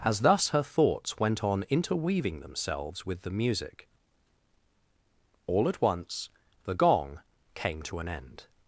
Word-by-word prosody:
As 110 -1 +1
thus 195 +8 +6
her 150 -1 +2
thoughts 155 +3 +1
went 110 0 +1
on 100 -1 +1
interweaving 165 - 0
themselves 75 +4 -6
with 90 -1 -6
the 90 - -7
music, 110 +4 -2 1.6
all - - +3
at - - -3
once 85 -1 -1 0.4
the - - -3
gong 70 0 +3 0.3
came 80 0 -4
to 80 +3 -7
an 85 +1 -7
end. 65 -7 -11
100 Hz, 140 wpm, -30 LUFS, 85-140 Hz, 1.6 s, thus